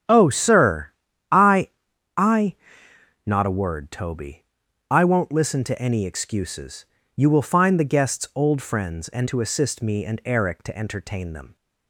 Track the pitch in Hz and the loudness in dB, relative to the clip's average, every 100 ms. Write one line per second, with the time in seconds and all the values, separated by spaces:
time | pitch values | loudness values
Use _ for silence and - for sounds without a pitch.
0 | - 233 165 - - 208 120 78 73 _ | 6 6 6 2 4 6 6 2 -8 _
1 | _ _ _ 175 202 190 - _ _ _ | _ _ _ 4 6 4 0 _ _ _
2 | _ - 208 220 208 - _ - - _ | _ -2 2 2 0 -4 _ -20 -20 _
3 | _ _ - 101 98 92 95 78 73 - | _ _ -2 0 0 -2 -2 -4 -10 -10
4 | 85 76 71 - _ _ _ _ _ 143 | -8 -8 -12 -16 _ _ _ _ _ 2
5 | 180 180 156 151 151 139 123 123 123 117 | 4 2 0 -2 0 -2 -4 -4 -2 -2
6 | 95 - - 104 87 - 67 - _ _ | -2 -6 -6 -6 -6 -10 -14 -18 _ _
7 | _ - 147 151 - 180 185 185 139 147 | _ 0 2 2 2 2 2 2 0 0
8 | 135 - - - 147 143 - 113 92 82 | 0 -4 -8 -2 -2 -2 -2 -4 -4 -8
9 | - 120 123 127 107 - 139 - 110 104 | -10 -6 -4 -4 -4 -2 -4 -4 -4 -4
10 | 98 110 - 120 95 85 - 90 107 101 | -4 -8 -2 -2 -2 -6 -12 -10 -8 -8
11 | - 98 87 78 64 _ _ _ | -8 -10 -8 -12 -16 _ _ _